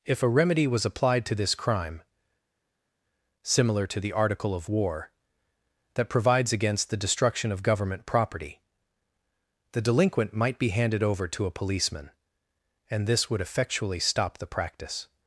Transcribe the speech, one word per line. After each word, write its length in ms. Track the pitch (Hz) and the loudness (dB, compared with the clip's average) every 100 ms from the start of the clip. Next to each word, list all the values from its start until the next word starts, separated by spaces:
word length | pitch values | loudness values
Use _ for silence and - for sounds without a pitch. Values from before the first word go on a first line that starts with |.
If 180 | - 131 | -2 0
a 40 | 127 | 4
remedy 380 | 123 175 160 | 4 4 2
was 200 | 143 117 | 2 2
applied 400 | 104 - 127 123 113 | -2 0 2 2 0
to 80 | |
this 180 | 107 98 | -2 -2
crime, 480 | - - 104 82 80 _ _ _ _ _ _ _ _ _ _ _ _ _ _ | -2 -2 -2 -2 -10 _ _ _ _ _ _ _ _ _ _ _ _ _ _
similar 440 | - - 120 104 98 | 0 2 4 2 0
to 140 | 104 | -2
the 120 | 104 | -2
Article 420 | 92 107 101 104 | 0 0 0 -2
of 140 | 92 82 | -4 -2
War 440 | 107 98 78 - _ _ _ _ _ _ _ _ | 0 0 -4 -10 _ _ _ _ _ _ _ _
that 160 | - 117 | -4 0
provides 440 | 123 113 123 123 | 2 4 4 2
against 360 | 110 107 104 - | 0 0 0 -2
the 80 | 104 | -4
destruction 540 | 101 - 123 - 113 | -2 2 2 2 -4
of 100 | 95 | 0
Government 440 | 101 104 98 95 | 0 2 0 -4
property, 560 | - 120 110 - 73 - _ _ _ _ _ _ _ _ _ _ _ | 0 0 0 -4 -12 -16 _ _ _ _ _ _ _ _ _ _ _
the 80 | 120 | -2
delinquent 520 | 113 120 190 - 107 | 2 4 4 2 -2
might 240 | 107 120 - | 0 -2 0
be 120 | 123 | -2
handed 340 | 98 117 107 | 2 0 2
over 240 | 104 95 90 | 0 0 -4
to 180 | - | -4
a 60 | 95 | -6
policeman, 580 | - 98 98 - 80 73 _ _ _ _ _ _ _ _ | -4 -2 -2 -2 -6 -14 _ _ _ _ _ _ _ _
and 180 | 110 104 | -2 0
this 220 | 117 - | 0 0
would 120 | 110 | -4
effectually 580 | 92 - 127 - 104 87 | -2 -4 -2 -4 -4 -2
stop 380 | - - 92 - | -2 -2 -2 -6
the 100 | 95 | -6
practice. 600 | - 82 - 80 - - _ | -4 -6 -8 -12 -12 -14 _